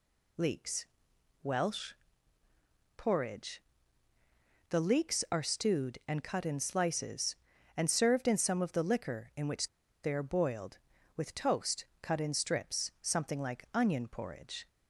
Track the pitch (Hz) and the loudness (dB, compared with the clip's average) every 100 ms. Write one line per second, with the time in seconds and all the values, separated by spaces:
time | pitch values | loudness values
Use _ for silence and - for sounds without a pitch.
0 | _ _ _ - 165 101 - - - _ | _ _ _ -2 -2 -2 -6 -8 -8 _
1 | _ _ _ _ 139 131 185 - - - | _ _ _ _ -2 0 0 -2 -10 -14
2 | _ _ _ _ _ _ _ _ _ - | _ _ _ _ _ _ _ _ _ -4
3 | 233 180 120 104 - - _ _ _ _ | 0 2 0 -6 -12 -14 _ _ _ _
4 | _ _ _ _ _ _ _ 170 170 269 | _ _ _ _ _ _ _ 0 4 2
5 | 330 - - 165 143 - 220 170 131 - | 2 -4 0 -2 -2 0 2 2 0 -6
6 | - 151 - 190 170 143 - 190 175 160 | -4 -4 -2 -4 -2 -2 -2 0 0 0
7 | 107 107 - - _ _ _ - 165 - | -6 -4 -6 -6 _ _ _ -2 0 4
8 | 233 247 247 214 - 180 180 170 165 233 | 6 6 4 2 2 2 0 0 2 0
9 | - 113 110 - 147 - - _ _ _ | 0 -8 -8 -4 -2 -2 -6 _ _ _
10 | 151 143 139 180 156 110 98 - _ _ | -2 -2 0 2 2 0 -8 -14 _ _
11 | _ - 156 - 277 226 - - - _ | _ -6 -6 0 2 2 0 -6 -8 _
12 | - 156 156 143 - 160 - - - _ | -2 0 0 -2 0 0 0 -4 -6 _
13 | - 170 147 143 135 123 - 226 240 139 | -2 -2 0 -4 -4 -6 -4 2 4 2
14 | 117 - 98 76 - - - _ | -2 -6 -8 -10 -10 -12 -12 _